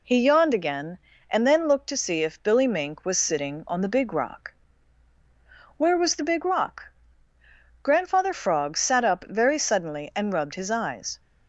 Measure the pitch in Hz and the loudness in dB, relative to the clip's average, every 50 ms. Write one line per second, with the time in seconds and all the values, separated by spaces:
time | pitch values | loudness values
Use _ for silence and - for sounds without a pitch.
0 | _ - 254 247 240 277 294 320 330 311 247 202 165 147 143 139 147 165 180 - | _ 2 2 4 4 6 6 6 4 4 2 0 -2 -4 -4 -4 -8 -10 -12 -14
1 | _ _ _ _ _ _ - 214 233 269 302 330 330 302 285 277 - - 277 254 | _ _ _ _ _ _ 0 2 4 4 4 4 4 2 2 0 0 -6 -6 -6
2 | - - 170 160 156 160 - - _ 208 214 254 269 254 208 165 143 147 156 - | -4 -2 -2 0 -2 -2 -4 -4 _ 2 4 4 4 2 0 -2 -4 -4 -8 -6
3 | _ 185 185 - - - 165 143 143 143 143 156 - - 175 175 190 196 214 262 | _ -4 -2 -2 -2 -2 -2 -2 -2 -6 -8 -10 -8 -6 -4 -2 -2 0 0 0
4 | 269 208 - 151 123 - - - _ - _ _ _ _ _ _ _ _ _ _ | 0 0 -2 -4 -4 -4 -8 -16 _ -20 _ _ _ _ _ _ _ _ _ _
5 | _ _ _ _ _ _ _ _ _ _ - - - _ _ _ 294 339 359 339 | _ _ _ _ _ _ _ _ _ _ -20 -20 -20 _ _ _ 2 2 2 2
6 | 349 320 - - 294 320 339 330 349 359 370 330 147 - _ - - - _ _ | 0 0 -2 -2 -2 -2 -2 -2 0 -2 0 0 -2 -4 _ -18 -20 -20 _ _
7 | _ _ _ _ _ _ _ _ _ - - _ _ _ _ _ _ 277 285 349 | _ _ _ _ _ _ _ _ _ -20 -20 _ _ _ _ _ _ 2 2 2
8 | 370 - - 381 370 381 359 - - 196 165 147 143 147 - - - - 254 247 | 2 2 0 0 2 0 -4 -2 -2 0 0 0 0 -2 -4 -4 -2 0 0 2
9 | 240 214 180 180 - - 190 214 233 262 302 302 - - 220 190 170 160 147 147 | 2 2 0 0 -4 -6 -2 0 2 2 2 0 -2 0 0 -2 -2 -4 -8 -8
10 | 147 - _ 208 208 208 190 165 147 143 - 185 190 190 220 233 208 151 123 98 | -10 -8 _ -4 -4 -2 -2 -2 -2 -4 -6 -10 -6 -4 -4 -4 -4 -4 -6 -8
11 | - - - _ _ _ _ _ _ | -10 -12 -12 _ _ _ _ _ _